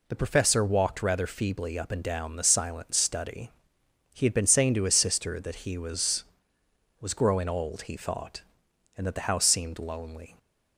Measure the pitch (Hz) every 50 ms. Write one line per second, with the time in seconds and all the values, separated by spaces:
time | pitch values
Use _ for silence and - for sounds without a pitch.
0 | _ _ 117 - 131 - - 147 - - - 117 104 98 101 98 95 92 - -
1 | - 95 92 90 90 - - - 110 98 92 - 87 82 82 85 85 - 101 87
2 | 85 90 82 82 80 80 80 85 85 - - 98 82 85 82 82 - _ - -
3 | - - - 85 82 - - - 120 - _ _ _ _ _ _ _ _ _ _
4 | _ _ _ - 135 120 - 113 101 - - 139 135 131 120 107 95 92 - -
5 | - 95 - - - 87 87 82 87 87 85 - - 101 92 90 85 82 82 78
6 | - - - - - _ _ _ _ _ _ _ _ _ _ _ _ _ _ _
7 | 113 101 - - 127 104 95 92 87 87 85 87 82 78 80 - - - 85 -
8 | - - - - - - - - - _ _ _ _ _ _ _ _ _ _ -
9 | 95 92 90 - - - 95 85 - - - 95 87 82 82 - 82 82 80 80
10 | 82 80 80 80 82 - - _ _ _ _ _ _ _ _